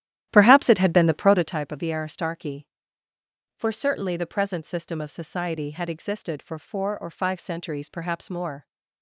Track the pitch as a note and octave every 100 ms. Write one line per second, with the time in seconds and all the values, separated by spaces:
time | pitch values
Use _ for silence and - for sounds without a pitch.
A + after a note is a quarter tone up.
0 | _ _ _ G#3 G#3 C#4 - G#3 F#3 E3+
1 | E3 D#3 G3+ G3 E3 D#3+ D3 D3 E3 D#3
2 | D#3 - E3 E3 D3+ C#3 - _ _ _
3 | _ _ _ _ _ _ A3 A3 C#4 -
4 | F#3+ E3+ F3 - G3 F3 - F3 - D#3+
5 | D3+ - D#3+ F#3 F3 D#3+ D3 D#3 E3+ D#3+
6 | - G#3 - D3 _ D#3+ - G3 G3 G#3
7 | F3 - F#3 F#3 - E3+ - D3 D3 -
8 | E3+ E3+ - F3 F3 C#3 _ _ _ _